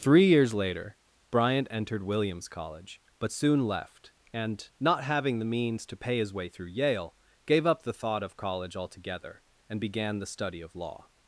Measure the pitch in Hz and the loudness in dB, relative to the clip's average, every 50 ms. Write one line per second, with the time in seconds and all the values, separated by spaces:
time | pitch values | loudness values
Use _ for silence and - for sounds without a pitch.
0 | - 135 147 175 190 190 170 147 135 117 110 101 98 92 87 85 87 104 - _ | 6 8 8 8 10 10 8 8 6 4 2 0 -2 -2 -2 -4 -8 -12 -16 _
1 | _ _ _ _ _ _ - 120 117 123 131 139 135 - 110 110 107 - 117 104 | _ _ _ _ _ _ 2 2 4 4 2 0 -2 -2 -4 -4 -4 -2 -4 -4
2 | 95 95 104 110 104 98 90 87 82 - - 87 80 78 78 80 92 98 - _ | -2 0 0 0 0 -2 -4 -8 -12 -12 -10 -10 -10 -10 -10 -14 -16 -18 -20 _
3 | _ _ _ _ 117 107 - - 147 147 147 143 127 107 98 85 - - _ - | _ _ _ _ -6 -6 -2 2 2 4 4 4 2 2 0 -2 -6 -10 _ -20
4 | - - _ _ _ _ - 113 113 113 107 101 - - _ _ 131 160 175 143 | -20 -20 _ _ _ _ -6 -6 -4 -4 -6 -8 -10 -20 _ _ 2 2 2 2
5 | 135 135 151 147 139 139 123 113 110 113 117 120 120 117 113 107 - - - - | 0 -2 -2 0 2 0 0 0 -2 -2 0 0 0 -2 -2 -4 -8 -12 -14 -8
6 | - 120 123 120 107 101 95 98 90 87 - - 92 87 90 113 139 147 123 98 | -4 -2 0 0 -2 -2 -2 -6 -8 -8 -10 -12 -12 -8 -4 -2 0 0 0 -2
7 | 87 76 _ _ _ _ _ _ _ - 151 160 156 170 160 - - 123 110 - | -4 -10 _ _ _ _ _ _ _ 2 2 4 4 2 0 0 -2 -8 -8 -4
8 | - 113 107 104 101 95 - - - 98 92 92 90 90 - 98 92 87 - 95 | -2 -2 -2 -2 -4 -6 -8 -6 -4 -4 -4 -4 -6 -8 -8 -8 -8 -8 -10 -12
9 | 87 95 92 85 - 80 80 - _ _ _ _ _ _ 107 104 113 107 95 110 | -10 -8 -8 -8 -10 -14 -18 -18 _ _ _ _ _ _ -6 -4 -4 -4 -4 -4
10 | 107 107 104 101 98 - - - 107 92 87 85 82 80 _ 87 85 78 - - | -4 -4 -4 -6 -6 -8 -8 -6 -6 -6 -6 -10 -14 -14 _ -10 -10 -10 -10 -14
11 | - _ _ _ _ | -20 _ _ _ _